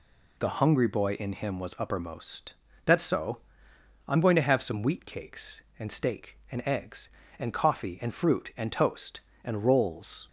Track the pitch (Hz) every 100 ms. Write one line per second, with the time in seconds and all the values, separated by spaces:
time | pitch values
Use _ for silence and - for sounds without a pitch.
0 | _ _ _ _ 104 - 143 143 117 107
1 | 101 104 101 98 107 92 90 - 113 95
2 | 82 82 - - - - _ - - 175
3 | - 87 82 123 _ _ - - _ _
4 | - 147 180 175 143 131 - 107 117 -
5 | - - - - - - _ _ 107 -
6 | 131 107 - - - 123 139 135 113 -
7 | - - - - 120 - 156 147 101 87
8 | 120 - 170 110 - - 113 - 143 -
9 | - - _ _ - 107 113 131 98 78
10 | - - -